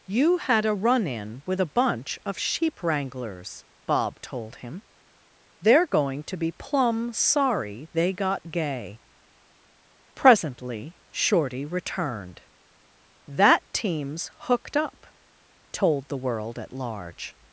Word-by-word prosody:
"You 275 - +3
had 225 -10 +2
a 215 - +2
run 225 +1 +2
in 115 0 -7
with 185 +1 -2
a 185 - +3
bunch 245 - 0
of - - -4
sheep 325 -2 -1
wranglers," 130 - -4 0.2
Bob - - 0
told 115 -1 -9
him. 145 - -11 0.8
"They're 290 +11 +7
going 140 - 0
to 185 - -7
be 165 -1 -2
plumb 235 - 0
sorry 180 - +1
they 170 +3 +2
got 190 +1 -2
gay." 135 -10 -4 1.1
Presently 145 - +4
Shorty 135 -3 +1
returned. 120 - -5 0.8
"That 170 +9 +6
team's 160 -5 -3
hooked 245 +3 -1
up," 305 +1 -3 0.6
told 150 -8 +1
the 140 - -5
world 115 -3 -4
at - - -11
large. 110 -10 -8
160 Hz, 120 wpm, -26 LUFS, -, 1.1 s, They're